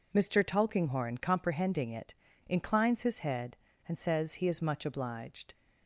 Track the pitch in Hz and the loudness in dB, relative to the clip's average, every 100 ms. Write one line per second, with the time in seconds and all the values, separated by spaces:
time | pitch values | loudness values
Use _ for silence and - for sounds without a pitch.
0 | _ 202 196 208 190 196 220 196 160 131 | _ 2 4 2 4 2 2 2 2 0
1 | 120 120 - 185 175 147 190 165 117 113 | -2 -2 0 0 0 0 0 0 -2 -6
2 | - - _ _ - 180 - 214 233 240 | -12 -20 _ _ -2 -2 2 2 2 2
3 | 240 - 151 123 120 - _ _ - 165 | 0 -2 -4 -4 -6 -12 _ _ -8 -4
4 | - 160 160 - 180 165 160 147 151 139 | 0 0 0 0 -2 0 -2 -2 -4 -4
5 | 123 117 117 - - - _ _ | -4 -6 -10 -14 -18 -20 _ _